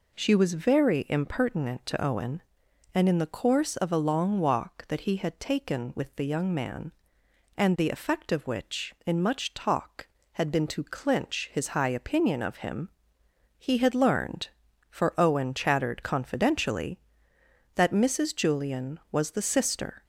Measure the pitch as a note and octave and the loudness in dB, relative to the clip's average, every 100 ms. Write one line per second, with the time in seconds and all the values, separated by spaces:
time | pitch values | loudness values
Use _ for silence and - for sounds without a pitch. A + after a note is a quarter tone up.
0 | _ - - G#3 F#3 E3 A#3+ C#4+ C#4+ D3+ | _ -4 2 4 4 2 4 4 4 2
1 | - D3 C#3+ - B3 F3 C3 B2+ - - | 0 -2 0 0 0 0 -4 -4 -6 -2
2 | C#3+ A2 A#2+ D#3 _ _ _ _ _ F#3 | -2 -2 -4 -6 _ _ _ _ _ 2
3 | F#3 E3+ D#3 - A#3+ C4+ D4+ - F3 E3 | 4 4 0 0 2 2 0 -4 0 0
4 | D3+ D#3 F3+ G#3 D3+ A#2+ - - - D3+ | 2 2 0 2 2 0 -2 -16 -6 -4
5 | - G3 E3+ _ - C#4 - C3 B2 - | -2 -2 -4 _ -4 -4 -2 -4 -4 -8
6 | C3+ - C#3+ D3+ F#3 E3 A2 - D#3+ _ | -8 -6 -4 -2 -2 -2 -4 -8 -12 _
7 | _ _ _ _ _ - G3 F3 D#3+ - | _ _ _ _ _ 0 2 4 0 -2
8 | - D#4+ - D#3+ - A2 - - - _ | -4 -4 -2 -4 -2 -6 -6 -10 -10 _
9 | - E3+ F#3 C4+ - - - E3+ - - | -2 0 0 -2 -6 -6 -2 -2 -4 -20
10 | - _ _ - D#3+ D#3 D3+ - D3+ - | -20 _ _ -4 0 0 0 -4 -8 -6
11 | C#4+ A#3 - - - - C3+ D#3 C3 B2 | 0 0 -2 -8 -4 -4 -2 -2 0 -2
12 | - D4+ D#4 C3+ G2+ - - - F3 _ | 0 2 2 2 -2 -4 -8 -6 -8 _
13 | _ _ _ _ _ _ - B3 B3+ B3+ | _ _ _ _ _ _ -2 2 2 4
14 | B3+ A#2+ C2 - - _ _ _ _ - | 4 4 -2 -8 -12 _ _ _ _ -2
15 | E3+ - E3+ C#3+ C3 C3 - C#3 B2+ B2 | 0 4 4 4 -2 -2 0 2 0 -6
16 | - C#3+ B2+ - A#3 D#4 - G2+ D#2 F3+ | -4 -4 -4 0 0 0 -2 -2 -4 -8
17 | _ _ _ _ _ _ _ - F3+ G3 | _ _ _ _ _ _ _ 2 2 4
18 | B3+ - D4+ - E3 D3 C#3+ C3 C3 D#3 | 2 0 -4 0 0 0 -2 -6 -8 -10
19 | _ D3+ D3+ G#3 - - - - - - | _ -2 -2 -4 0 0 0 -4 -8 -10